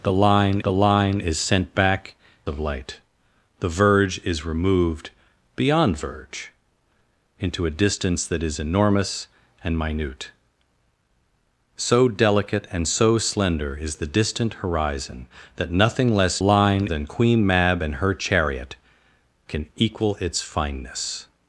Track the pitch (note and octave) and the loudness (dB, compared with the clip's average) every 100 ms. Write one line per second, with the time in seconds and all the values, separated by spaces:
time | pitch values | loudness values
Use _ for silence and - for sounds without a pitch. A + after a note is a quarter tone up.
0 | G2+ F#2+ G2+ G2+ G2 G2 G2+ F#2+ G#2 G2+ | 0 2 4 4 2 0 0 2 4 4
1 | G2+ G2 F2 D#2 - F#2+ F2+ - F#2+ F#2+ | 2 0 -2 -4 0 0 0 0 2 0
2 | - _ _ _ - D2 D2+ C#2 - - | -6 _ _ _ -10 -6 -4 -6 -10 -18
3 | _ _ _ _ _ _ F2+ E2 G2+ G2 | _ _ _ _ _ _ -6 2 4 6
4 | G2 F#2 F#2+ E2 E2 D#2+ F#2 F#2 E2+ D#2 | 2 -2 -6 -4 -4 -2 2 2 2 -2
5 | - _ _ _ _ - C3 D#3 C#3+ D2+ | -12 _ _ _ _ -4 0 2 2 0
6 | C#2 B1+ - - - _ _ _ _ _ | -6 -12 -16 -16 -16 _ _ _ _ _
7 | _ _ _ _ F#2+ - E2+ D#2 G2+ - | _ _ _ _ -6 -2 -4 2 0 2
8 | F#2+ F2 - E2+ D#2+ D2+ D#2 F#2+ G#2 G2+ | -2 -2 -2 -4 -4 -4 0 4 4 2
9 | G2 - - _ _ _ F#2 D#2+ D#2 D#2 | 0 -8 -14 _ _ _ -4 -4 -2 -4
10 | D2 C#2+ - _ _ _ _ _ _ _ | -6 -8 -18 _ _ _ _ _ _ _
11 | _ _ _ _ _ _ _ - - B2 | _ _ _ _ _ _ _ -12 0 4
12 | B2+ G2+ G#2+ G#2 G2 G#2 - F2 E2 - | 2 4 4 4 0 -4 -4 -4 -2 2
13 | A2+ A2+ - - F#2+ D#2+ D2 C#2 D#2 - | 2 2 0 0 0 0 -4 -6 -8 -6
14 | D#2 G#2 A2 - A2+ - F#2 E2 D2+ C#2 | -2 0 0 -2 -4 -4 -4 -2 -2 -4
15 | - B1 B1+ - - - D#2+ F2 A2+ - | -10 -14 -16 -20 -20 -8 -2 2 2 2
16 | B2+ G#2 F2+ - F#2+ G#2 G2+ G2 G2+ D#2 | 2 2 2 2 4 4 4 2 0 -4
17 | D2+ - A#2 A#2 F#2+ F2+ F2+ F2+ D#2+ C#2+ | -6 0 2 4 4 4 2 0 -2 -2
18 | F#2+ F#2+ - F#2 D2+ C2 C2+ - _ _ | -2 -2 0 0 0 -4 -10 -18 _ _
19 | _ _ _ _ - A#2 - - A2 - | _ _ _ _ -10 -8 -8 -2 -2 0
20 | G#2+ G2+ F2+ - - - D2 C#2+ B1 - | -2 -2 -6 -6 -6 -4 -4 -6 -10 -10
21 | - - - _ | -10 -12 -16 _